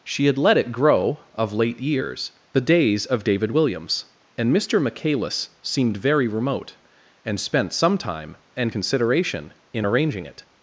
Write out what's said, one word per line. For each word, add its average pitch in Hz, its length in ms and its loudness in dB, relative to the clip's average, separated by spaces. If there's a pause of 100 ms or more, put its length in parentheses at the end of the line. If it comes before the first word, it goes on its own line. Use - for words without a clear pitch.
She - 220 -2
had 139 120 4
let 175 200 4
it 120 140 0
grow 117 480 2 (160)
of 107 180 -2
late 113 260 0
years 127 580 -4 (160)
the 135 80 4
days 123 440 4
of 117 180 -2
David 104 280 2
Williams 110 560 -2 (320)
and 117 140 2
Mister 202 280 2
Michaelis 127 720 -2 (120)
seemed 117 360 0
very 131 300 2
remote 110 500 -4 (480)
and 104 140 -2
spent 110 340 -2
some 185 240 2
time 80 400 -8 (180)
and 120 180 -2
consideration 117 840 -2 (180)
in 107 140 -2
arranging 110 420 0
it. - 180 -20 (180)